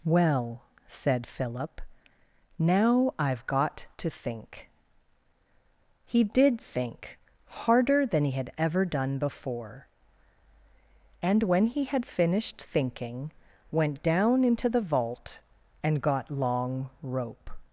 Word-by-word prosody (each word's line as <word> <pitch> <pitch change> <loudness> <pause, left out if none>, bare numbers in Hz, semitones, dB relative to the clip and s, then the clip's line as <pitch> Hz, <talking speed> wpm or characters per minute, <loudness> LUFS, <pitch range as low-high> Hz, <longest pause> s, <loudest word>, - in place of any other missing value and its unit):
'Well,' 150 -9 +2 0.2
said 125 -4 0
Philip, 125 0 -6 0.8
'now 230 +10 +4
I've 130 -5 -1
got 140 +3 -1
to 165 - -2
think.' 115 -7 -9 1.4
He 235 0 +4
did 255 +3 +4
think, 125 - -7 0.3
harder 255 +5 +3
than 155 - +1
he 140 - 0
had 130 -1 -4
ever 165 +4 +2
done 135 -6 -2
before. 125 -5 -6 1.3
And 200 +5 +3
when 185 +1 +4
he 275 +4 -2
had 265 -2 -1
finished 190 -4 0
thinking 130 -1 -4 0.4
went 150 -2 0
down 215 +10 +4
into 245 0 +3
the 245 +1 +2
vault 125 - -3 0.4
and 155 -2 +1
got 140 -3 -1
long 130 -1 -2
rope. 130 -4 -6
155 Hz, 110 wpm, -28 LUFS, 130-220 Hz, 1.4 s, now